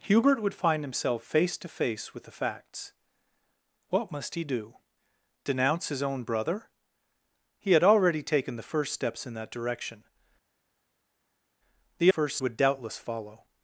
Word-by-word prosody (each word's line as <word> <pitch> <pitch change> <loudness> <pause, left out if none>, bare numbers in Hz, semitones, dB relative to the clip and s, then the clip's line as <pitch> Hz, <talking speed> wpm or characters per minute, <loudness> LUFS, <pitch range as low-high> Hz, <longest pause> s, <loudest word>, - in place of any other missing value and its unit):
Hubert 230 +5 +5
would 200 -1 -1
find 160 -4 +1
himself 125 -3 -2
face 175 +3 +2
to - - -11
face 115 -9 -3
with - - -12
the - - -18
facts. - - -6 1.0
What - - 0
must 145 -1 -6
he 170 - -3
do? 120 -7 -5 0.7
Denounce 135 +4 +1
his 140 -2 -3
own 135 -2 -2
brother? 120 - -2 0.9
He 195 - +3
had 160 0 +7
already 180 -6 +6
taken 140 -5 0
the 115 - -9
first 150 -3 -2
steps - - -3
in 120 - -9
that 110 0 -8
direction. 120 -2 -5 1.9
The 180 +2 +8
first 155 -6 +4
would 130 -3 -2
doubtless 135 -4 +1
follow. 110 -1 -9
140 Hz, 145 wpm, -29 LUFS, 120-170 Hz, 1.9 s, The